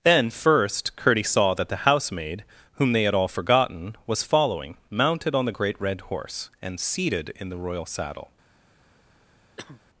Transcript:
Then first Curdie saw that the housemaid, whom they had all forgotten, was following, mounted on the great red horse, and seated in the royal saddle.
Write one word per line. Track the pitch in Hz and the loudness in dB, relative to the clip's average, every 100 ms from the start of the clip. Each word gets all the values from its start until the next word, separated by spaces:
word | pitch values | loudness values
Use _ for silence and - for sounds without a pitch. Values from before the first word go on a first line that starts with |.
Then | 170 170 113 | 6 6 4
first | - 160 151 101 - - | 2 4 4 4 -2 -6
Curdie | - 139 110 104 | 2 4 4 4
saw | 120 98 | 4 4
that | 92 90 | 2 -2
the | 98 139 | -4 -4
housemaid, | 143 - 90 78 92 - - _ | -4 -4 -8 -8 -10 -14 -20 _
whom | - 135 | -4 -2
they | 117 | 0
had | 104 | 0
all | 98 92 | 0 -2
forgotten, | - 90 127 127 85 92 - - | -4 2 2 2 -6 -12 -12 -6
was | 110 | -4
following, | - 151 143 87 69 - _ | 2 2 2 -2 -8 -16 _
mounted | 104 143 165 160 | 0 0 0 -2
on | 139 | 0
the | 123 | -2
great | 101 101 - | 0 -2 0
red | 98 95 | -4 -4
horse, | - 95 - - - _ | -6 -8 -6 -10 -12 _
and | 92 92 | -10 -4
seated | - - 180 90 76 | -2 0 0 -2 -4
in | - 92 | -10 -8
the | 90 | -6
royal | 90 87 | -4 -4
saddle. | 80 - 78 - - _ _ _ _ _ _ _ _ _ _ _ _ - - 127 _ _ | -4 -4 -6 -6 -14 _ _ _ _ _ _ _ _ _ _ _ _ -20 -18 -20 _ _